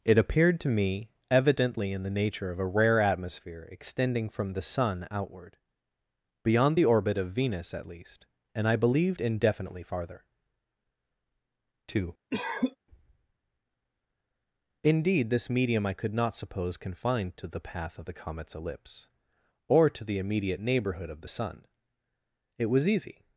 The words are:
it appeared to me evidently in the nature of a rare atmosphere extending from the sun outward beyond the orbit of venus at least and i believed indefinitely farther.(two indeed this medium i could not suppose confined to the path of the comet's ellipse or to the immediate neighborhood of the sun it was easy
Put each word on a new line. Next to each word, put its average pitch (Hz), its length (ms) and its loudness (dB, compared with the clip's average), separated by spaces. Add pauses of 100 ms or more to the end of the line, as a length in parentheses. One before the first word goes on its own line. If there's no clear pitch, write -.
it 110 140 6
appeared 165 440 4
to 143 80 0
me 101 420 0 (180)
evidently 127 600 2
in 95 120 -4
the 98 60 -4
nature 101 400 0
of 87 100 -6
a 95 60 0
rare 110 340 4
atmosphere 90 720 -2
extending 117 580 -2
from 98 240 -4
the 95 80 -4
sun 95 500 -2
outward 95 460 -8 (840)
beyond 127 340 4
the 170 100 6
orbit 104 320 4
of 92 160 -4
venus 110 400 -2
at 78 120 -8
least - 400 -18 (280)
and 110 140 0
i 113 80 4
believed 147 460 2
indefinitely 104 640 0
farther.(two 90 400 -8 (4000)
indeed 160 460 2
this 120 220 -2
medium 120 340 2
i 95 80 0
could 107 220 -6
not 113 220 -2
suppose 90 420 -6
confined 101 580 -4
to - 100 -12
the - 140 -10
path - 380 -10
of 82 80 -14
the - 80 -10
comet's 80 400 -10
ellipse - 540 -10 (600)
or 147 220 6
to - 140 -14
the 104 140 -2
immediate 98 420 -2
neighborhood 101 500 -2
of 78 100 -12
the 82 80 -12
sun - 400 -8 (920)
it 117 80 0
was 135 220 2
easy - 360 -2 (140)